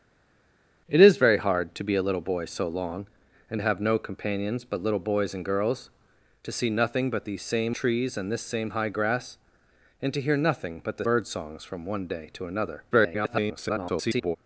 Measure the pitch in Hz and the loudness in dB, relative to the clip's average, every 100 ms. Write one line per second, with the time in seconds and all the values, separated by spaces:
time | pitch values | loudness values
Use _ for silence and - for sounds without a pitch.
0 | _ _ _ _ _ _ _ _ - 151 | _ _ _ _ _ _ _ _ 0 10
1 | 202 165 123 101 101 90 85 - 104 98 | 10 10 6 6 4 2 0 -4 0 2
2 | 95 92 90 90 82 - 90 87 87 87 | 2 -2 -2 -4 -4 -4 -4 -2 -4 -6
3 | 104 _ _ _ _ 110 107 95 107 113 | -12 _ _ _ _ -2 -2 0 2 0
4 | - 95 107 101 101 120 - 98 104 104 | -2 -6 -4 -2 -2 -4 -4 -4 0 -2
5 | 92 104 101 95 87 98 107 127 - _ | 0 0 0 -4 -2 0 0 -2 -8 _
6 | _ _ _ _ - - 120 107 117 131 | _ _ _ _ -10 -4 -2 2 0 0
7 | 131 113 - 98 - 117 113 120 127 117 | -2 -2 -4 -8 -4 -2 -2 0 0 0
8 | 127 107 95 113 - 117 110 110 110 98 | -2 -4 -4 -6 -4 -6 -4 -4 -4 -2
9 | 107 123 - - _ _ _ _ _ _ | 0 -2 -6 -20 _ _ _ _ _ _
10 | 135 143 131 143 160 143 87 82 113 - | -4 -2 0 2 2 0 -8 -6 -8 -2
11 | 110 120 95 95 78 78 - 90 85 104 | 0 0 0 -8 -8 -12 -12 -10 -6 -6
12 | 87 85 78 - 90 98 95 73 _ 117 | -4 -6 -8 -10 -6 -4 -4 -6 _ 4
13 | 98 98 107 113 107 - - 104 90 85 | 4 2 -4 -2 -2 -4 -4 -4 -2 -2
14 | 117 117 87 82 | 0 -2 -2 -4